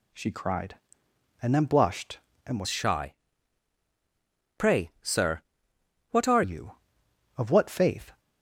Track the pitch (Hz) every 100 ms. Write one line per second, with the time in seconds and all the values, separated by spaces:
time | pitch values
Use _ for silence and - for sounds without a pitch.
0 | _ - 113 - - 90 92 - _ _
1 | _ _ _ _ 120 143 147 147 98 -
2 | - - _ _ - 120 92 - 113 78
3 | 69 _ _ _ _ _ _ _ _ _
4 | _ _ _ _ _ _ 214 143 82 _
5 | - - 87 80 _ _ _ _ _ _
6 | _ 233 247 240 104 80 98 - _ _
7 | _ _ _ - 113 185 - - 175 -
8 | - _ _ _